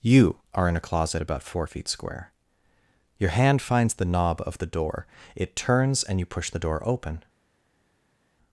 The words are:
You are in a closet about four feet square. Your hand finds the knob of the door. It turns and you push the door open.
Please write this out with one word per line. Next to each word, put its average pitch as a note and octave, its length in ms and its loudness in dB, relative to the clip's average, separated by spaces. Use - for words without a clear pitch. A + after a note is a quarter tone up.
You A#2 340 8
are F2+ 120 2
in E2+ 80 2
a E2 60 -2
closet E2 420 -2
about D#2 220 -4
four E2 240 -6
feet - 240 -10
square. - 440 -10
Your F#2+ 120 2
hand C3 320 4
finds A#2 320 2
the - 100 -4
knob F2 420 0
of - 120 -8
the E2+ 80 -6
door. D#2+ 420 -6
It - 180 -6
turns C3 480 0
and F#2+ 160 -2
you F2+ 60 -2
push - 240 -10
the F#2+ 100 -8
door D#2+ 260 -4
open. E2 380 -6